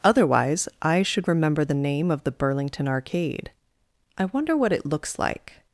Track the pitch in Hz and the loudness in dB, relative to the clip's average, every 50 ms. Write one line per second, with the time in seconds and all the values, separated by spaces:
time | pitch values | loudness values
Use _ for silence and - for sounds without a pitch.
0 | - 196 226 269 196 135 127 120 123 135 151 175 - - _ _ - 156 165 180 | 4 4 4 6 4 4 4 2 2 2 0 -2 -4 -8 _ _ 0 2 2 2
1 | 196 - - 208 180 - 170 165 156 156 151 156 151 147 143 143 139 143 143 143 | 2 0 -2 -2 0 2 2 2 2 2 2 0 0 0 0 -2 0 0 0 0
2 | 165 180 156 143 _ 139 127 _ 143 135 135 139 139 135 - - 139 139 131 131 | 0 0 0 0 _ -6 -2 _ -2 0 0 0 -2 -4 -4 -4 -2 -2 -2 -2
3 | 131 - - 175 175 143 - - - - _ _ _ _ _ _ _ _ _ _ | -4 -4 -4 -2 -2 -4 -6 -8 -10 -14 _ _ _ _ _ _ _ _ _ _
4 | _ _ _ - 190 185 - 269 302 320 320 302 254 208 165 - - 143 151 151 | _ _ _ -4 -4 -2 -2 -2 0 0 2 2 2 2 0 0 0 -2 -4 -4
5 | - - - - - - - - _ - - - _ _ | -4 -8 -6 -4 -2 -4 -4 -6 _ -20 -20 -20 _ _